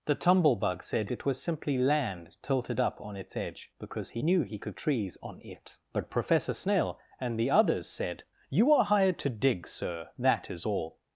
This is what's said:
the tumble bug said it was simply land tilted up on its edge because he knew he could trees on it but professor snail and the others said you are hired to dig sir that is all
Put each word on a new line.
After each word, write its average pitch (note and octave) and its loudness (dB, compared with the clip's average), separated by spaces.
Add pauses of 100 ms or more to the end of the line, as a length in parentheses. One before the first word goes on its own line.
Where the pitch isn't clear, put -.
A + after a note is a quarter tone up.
the C#3+ 2
tumble E3+ 4
bug F#2+ -2
said G#2+ -2
it A#2+ -2
was C3+ 0
simply D3+ -2
land B2+ 0
tilted B2+ -2
up A#2 0
on G#2 -8
its F#2+ -8
edge F#2 -6
because G#2 -6
he A#2 -4
knew E3+ 4
he G#2 -4
could - -6
trees A2 -2
on F#2 -10
it - -14 (140)
but G2 -4
professor C3 0
snail D#3 0 (220)
and A#2 -2
the A#2+ 2
others D#3 2
said F2 -4 (260)
you A#3 4
are C4 6
hired G3 2
to C#3+ 0
dig A2 0
sir E2+ -4
that B2 0
is F2+ -4
all F#2 -4 (180)